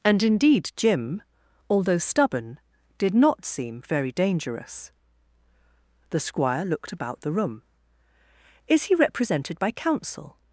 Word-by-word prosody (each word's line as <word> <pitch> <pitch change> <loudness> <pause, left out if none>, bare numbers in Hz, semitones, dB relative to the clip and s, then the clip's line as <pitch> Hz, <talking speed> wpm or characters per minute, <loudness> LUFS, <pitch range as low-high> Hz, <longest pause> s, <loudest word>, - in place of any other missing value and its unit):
And 210 0 +5
indeed 240 +7 +4
Jim, 190 - +1 0.5
although 195 -3 +3
stubborn, 150 - 0 0.4
did 195 0 0
not 250 -6 +5
seem 120 -3 -6
very 135 -2 -2
dangerous. 165 -9 -3 1.2
The - - 0
squire 130 +8 -1
looked 175 +3 -5
about 120 -10 -8
the 150 - -4
room. 145 - -3 1.0
"Is 315 -1 +4
he 380 - +4
represented 175 - 0
by 195 +2 0
counsel?" 315 +5 -4
190 Hz, 120 wpm, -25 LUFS, 140-225 Hz, 1.2 s, And